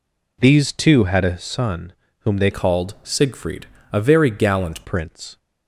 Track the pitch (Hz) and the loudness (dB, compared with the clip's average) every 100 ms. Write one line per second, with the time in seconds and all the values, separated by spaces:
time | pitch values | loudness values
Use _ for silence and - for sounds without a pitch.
0 | _ _ _ _ 127 147 139 - 160 143 | _ _ _ _ 4 4 2 0 4 4
1 | 92 95 92 87 - - 120 87 90 _ | 4 0 0 -4 -10 -6 -4 -6 -10 _
2 | _ _ 113 101 98 - 95 90 90 - | _ _ -4 0 -2 0 -2 0 -4 -12
3 | - - 143 - 82 - - - _ 104 | -10 -2 -2 -2 -10 -10 -16 -20 _ -2
4 | 113 160 147 101 104 98 87 82 - 92 | 4 4 4 2 0 0 -4 -10 -8 -8
5 | 80 - - - _ _ | -8 -16 -20 -20 _ _